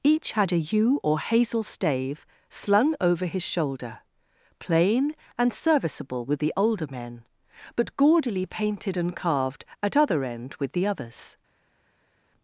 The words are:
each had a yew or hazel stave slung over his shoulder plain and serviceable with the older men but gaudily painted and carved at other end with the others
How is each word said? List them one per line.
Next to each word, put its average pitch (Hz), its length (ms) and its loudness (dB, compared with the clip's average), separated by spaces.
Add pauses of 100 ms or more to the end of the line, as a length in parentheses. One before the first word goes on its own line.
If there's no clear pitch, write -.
each 311 280 2
had 196 200 0
a 180 60 2
yew 214 460 2
or 151 160 2
hazel 226 440 0
stave 135 640 -2 (240)
slung 240 500 2
over 175 260 2
his 175 180 -2
shoulder 135 560 -4 (600)
plain 214 560 2 (220)
and 240 160 2
serviceable 156 720 0
with 143 140 0
the 151 180 0
older 196 320 0
men 120 360 -10 (500)
but 240 220 0
gaudily 269 480 4
painted 208 520 -4
and 175 180 0
carved 135 500 -2 (180)
at 202 120 -2
other 208 280 4
end 120 320 -8
with 135 160 -4
the 180 160 0
others - 500 -8 (1080)